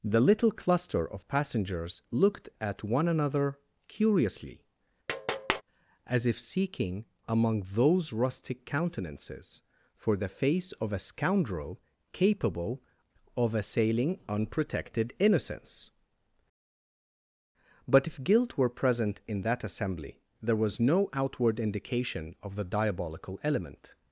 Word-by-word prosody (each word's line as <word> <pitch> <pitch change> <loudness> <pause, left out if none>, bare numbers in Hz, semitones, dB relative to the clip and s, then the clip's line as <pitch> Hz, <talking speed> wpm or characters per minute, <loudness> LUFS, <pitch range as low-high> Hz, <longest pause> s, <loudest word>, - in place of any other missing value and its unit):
The 115 +2 +4
little 215 - +6
cluster 180 - +1
of 100 - -12
passengers 100 - -1
looked 200 +1 +2
at 100 -1 -5
one 125 +10 +2
another 145 -3 +1 0.3
curiously, 215 -1 +1 1.4
as 125 0 +1
if 120 - +1
seeking 115 - -1 0.2
among 115 -3 +2
those 150 - +4
rustic 125 +1 -1
countenances 140 - -5 0.3
for 105 -2 0
the 95 0 -3
face 165 - 0
of 110 -1 -4
a 100 - -2
scoundrel 100 - 0 0.3
capable 125 - 0 0.5
of 120 -2 +1
assailing 115 - +1
unprotected 110 +2 -2
innocence. 200 -4 +1 2.0
But 135 +4 +6
if 155 -4 -8
guilt 230 - +3
were 125 -3 +3
present 120 -5 +1
in 105 -3 -3
that 120 +4 -1
assembly, 90 -9 -3 0.2
there 110 0 +1
was 110 0 +1
no 170 +12 +4
outward 125 -4 0
indication 105 -5 -3
of 100 -1 -10
the 105 -1 -3
diabolical 95 -2 -3
element. 145 - -3
120 Hz, 110 wpm, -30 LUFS, 105-150 Hz, 2.0 s, little